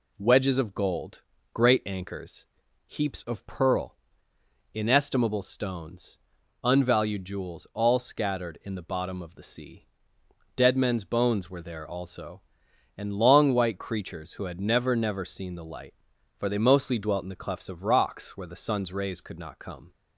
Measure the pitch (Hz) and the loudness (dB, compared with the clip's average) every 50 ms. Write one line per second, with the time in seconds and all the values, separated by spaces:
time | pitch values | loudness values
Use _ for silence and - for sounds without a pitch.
0 | _ _ _ - 98 110 123 135 131 135 131 131 123 101 - - 101 95 90 78 | _ _ _ 0 4 6 6 6 6 4 2 2 0 -2 -2 -2 0 0 0 -2
1 | 73 101 - - _ _ _ _ _ _ _ - 117 123 131 - _ - 95 92 | -4 -8 -14 -20 _ _ _ _ _ _ _ 4 6 6 6 4 _ -4 -6 -6
2 | 87 - 87 76 78 - - - - _ _ _ _ _ _ _ _ _ - - | -6 -8 -10 -10 -10 -12 -14 -16 -18 _ _ _ _ _ _ _ _ _ -4 -2
3 | 151 143 - - - - 117 - _ - - - 135 131 123 95 69 65 _ _ | -2 -2 -2 -6 -6 -6 -8 -8 _ -16 -2 2 2 4 4 2 0 -4 _ _
4 | _ _ _ _ _ _ _ _ _ _ _ _ _ _ _ 110 107 110 127 143 | _ _ _ _ _ _ _ _ _ _ _ _ _ _ _ -4 0 2 2 2
5 | 143 - - 131 120 110 104 101 95 - - - 107 98 92 85 80 78 87 90 | 2 2 0 0 2 2 0 -2 -4 -6 -8 -6 -6 -6 -6 -6 -8 -10 -12 -14
6 | - - - _ _ _ _ _ _ _ _ _ - 120 127 139 131 120 120 107 | -14 -16 -16 _ _ _ _ _ _ _ _ _ 0 4 4 4 6 4 4 4
7 | 110 110 104 101 92 92 98 98 92 90 85 80 - _ _ 107 117 117 123 123 | 2 0 -2 -4 -6 -6 -6 -6 -4 -6 -8 -10 -14 _ _ 2 4 4 4 4
8 | - - - - 107 98 95 90 90 85 82 - _ 101 95 92 85 - 95 90 | 0 -4 -4 -2 -2 -2 0 -2 -6 -8 -10 -10 _ -6 -6 -6 -4 -4 -4 -4
9 | 92 92 92 90 87 82 - - - - - - 76 78 85 90 _ _ _ _ | -2 -4 -6 -8 -8 -10 -14 -16 -14 -12 -12 -12 -12 -14 -16 -20 _ _ _ _
10 | _ _ _ _ _ _ _ _ _ _ _ - 123 127 127 131 131 123 120 113 | _ _ _ _ _ _ _ _ _ _ _ 4 4 4 4 4 2 2 2 0
11 | 98 _ 120 117 123 123 117 101 90 - 92 87 82 85 82 80 78 78 85 90 | -2 _ 0 2 4 4 2 0 -2 -6 -10 -10 -8 -8 -10 -10 -8 -8 -8 -8
12 | 90 - - - 78 80 87 - _ _ _ _ _ _ _ _ _ _ _ - | -8 -8 -10 -12 -12 -12 -14 -16 _ _ _ _ _ _ _ _ _ _ _ -8
13 | 104 101 101 101 110 123 139 147 147 139 123 120 120 117 101 - - - 117 107 | -6 -4 0 4 6 8 8 8 8 6 4 4 2 2 0 -6 -6 -4 -4 -4
14 | 101 - - 80 78 - - - 101 90 87 87 98 104 113 123 123 127 123 117 | -4 -6 -10 -10 -12 -12 -8 -6 -6 -6 -4 -4 0 2 2 2 2 2 0 2
15 | 113 110 98 95 90 - - - 98 92 90 85 82 80 78 64 69 71 _ _ | 0 0 -2 -2 -6 -6 -6 -6 -6 -6 -6 -8 -10 -10 -10 -12 -12 -14 _ _
16 | _ _ _ _ _ _ _ _ 104 98 101 104 110 123 139 143 - - 127 110 | _ _ _ _ _ _ _ _ -2 -2 0 4 6 6 6 6 4 0 -2 -2
17 | 101 107 101 98 73 95 95 _ - - 92 - - - 92 85 95 104 120 127 | 0 0 -2 -2 -2 -8 -12 _ -6 -6 -6 -6 -6 -10 -10 -6 0 2 4 4
18 | 104 - - - - - - - 92 85 85 - - - 110 101 98 87 90 98 | 2 0 -4 -10 -12 -12 -10 -10 -10 -10 -10 -8 -4 -2 -2 -2 -2 -4 -4 -4
19 | 98 98 92 - _ - 90 80 85 78 - _ - 92 78 65 62 - _ _ | -4 -4 -4 -8 _ -12 -12 -10 -10 -12 -12 _ -12 -12 -12 -12 -16 -20 _ _
20 | _ _ _ | _ _ _